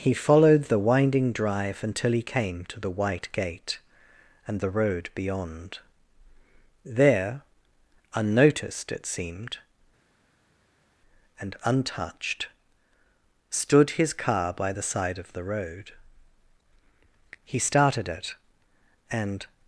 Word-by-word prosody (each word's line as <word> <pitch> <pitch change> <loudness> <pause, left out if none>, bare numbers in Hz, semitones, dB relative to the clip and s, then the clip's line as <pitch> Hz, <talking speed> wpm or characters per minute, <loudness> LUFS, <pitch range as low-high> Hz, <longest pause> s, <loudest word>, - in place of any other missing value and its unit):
He 130 -2 +2
followed 155 0 +7
the 115 -6 +1
winding 130 +3 +3
drive 100 -2 -3
until 110 +3 -1
he 120 -1 0
came 95 -9 -3
to 115 - -11
the 100 -3 -5
white 100 -1 -3
gate - - -4 0.7
and 105 -1 -4
the 95 0 -2
road 100 -4 -1
beyond. 95 -2 -7 1.1
There, 130 -1 +3 0.7
unnoticed, 115 +7 +3
it - - -8
seemed, 90 +7 -7 1.8
and 95 0 -9
untouched, 130 +3 -2 1.0
stood 145 0 +5
his 160 -1 +1
car 90 - -1
by 95 +1 -3
the 100 +1 -7
side 90 -2 -2
of 90 0 -14
the 90 - -9
road. 100 -4 -7 1.5
He - - -4
started 140 -7 +3
it 85 -2 -7 0.8
and 100 -4 -5
105 Hz, 105 wpm, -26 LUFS, 95-130 Hz, 1.8 s, followed